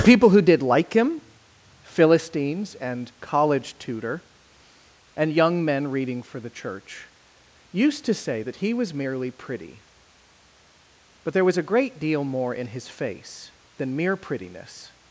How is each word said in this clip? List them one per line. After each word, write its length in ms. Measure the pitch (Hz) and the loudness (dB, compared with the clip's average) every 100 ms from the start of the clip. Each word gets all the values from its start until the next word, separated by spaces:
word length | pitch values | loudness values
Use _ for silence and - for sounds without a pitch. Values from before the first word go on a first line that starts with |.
People 240 | 180 240 233 | 8 8 8
who 120 | 196 | 8
did 220 | 165 151 | 6 4
like 300 | 131 123 175 | 4 2 2
him, 280 | 220 254 330 - _ _ _ _ _ | 0 0 -2 -12 _ _ _ _ _
Philistines 880 | - - 160 165 - 156 143 165 208 | -10 4 6 6 2 -4 -4 -4 -10
and 360 | - 127 123 120 _ | -10 -8 -8 -10 _
college 580 | - 147 151 139 113 - | -4 0 2 0 -4 -14
tutor, 460 | - 113 113 156 _ _ _ _ _ _ _ _ _ | -10 -8 -6 -8 _ _ _ _ _ _ _ _ _
and 160 | - 156 | -4 0
young 320 | 156 160 175 | 2 2 2
men 240 | 156 139 143 | -2 -2 -2
reading 360 | 135 127 123 | -4 -4 -6
for 160 | - 131 | -10 -14
the 100 | 113 | -14
Church, 600 | - 120 98 - - - _ _ _ _ _ _ | -12 -12 -12 -16 -20 -20 _ _ _ _ _ _
used 320 | 175 285 294 | 0 0 0
to 80 | - | -4
say 260 | 208 - 117 | -2 -2 -6
that 160 | 110 - | -6 -4
he 160 | 202 | -4
was 220 | 240 220 | -2 -4
merely 360 | 143 135 131 127 | -4 -6 -4 -8
pretty; 520 | - - 117 85 82 _ _ _ _ _ _ _ _ _ _ _ _ _ _ | -10 -10 -10 -10 -20 _ _ _ _ _ _ _ _ _ _ _ _ _ _
but 100 | 165 | -4
there 100 | 190 | 2
was 140 | 185 175 | 2 2
a 60 | |
great 360 | 165 220 269 151 | 0 0 0 -4
deal 240 | 156 151 | -2 -2
more 300 | 139 131 123 | -2 -4 -4
in 140 | 120 120 | -4 -8
his 200 | 120 - | -10 -14
face 640 | - 127 87 - - - _ _ - | -8 -8 -8 -16 -20 -20 _ _ -8
than 180 | 131 | -6
mere 200 | 135 175 | -2 -2
prettiness. 760 | 190 - 127 90 87 92 - - _ _ | -4 -6 -10 -10 -16 -20 -20 -20 _ _